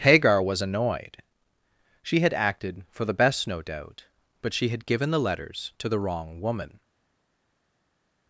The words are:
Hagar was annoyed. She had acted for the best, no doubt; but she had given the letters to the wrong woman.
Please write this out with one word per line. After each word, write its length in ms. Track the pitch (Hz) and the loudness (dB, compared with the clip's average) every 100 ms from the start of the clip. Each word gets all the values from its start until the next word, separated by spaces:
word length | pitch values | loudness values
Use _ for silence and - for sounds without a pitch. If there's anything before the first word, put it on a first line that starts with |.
Hagar 400 | 131 156 135 101 | 8 8 6 4
was 220 | 95 95 | 2 -2
annoyed. 540 | 98 98 120 82 - - _ _ _ _ _ _ _ _ | -2 -2 -2 -4 -8 -20 _ _ _ _ _ _ _ _
She 200 | - 170 | -2 2
had 120 | 170 | 2
acted 520 | - 104 - 98 90 - | 2 -2 -2 -8 -8 -16
for 100 | - | -4
the 160 | 107 95 | -4 4
best, 280 | 127 - - | 2 2 -6
no 140 | 87 | -6
doubt; 420 | 78 76 76 - _ _ _ _ | -6 -10 -10 -20 _ _ _ _
but 140 | 113 | -6
she 160 | - 120 | -2 -2
had 160 | 117 - | -2 -2
given 260 | 117 143 | -2 0
the 80 | 160 | 0
letters 540 | 113 85 80 - - _ | 0 -2 -6 -12 -14 _
to 120 | 113 | -2
the 100 | 107 | -2
wrong 400 | 98 85 80 85 | -2 -4 -8 -6
woman. 380 | 107 113 76 101 _ _ _ _ _ _ _ _ _ _ _ _ _ _ | -4 -4 -8 -14 _ _ _ _ _ _ _ _ _ _ _ _ _ _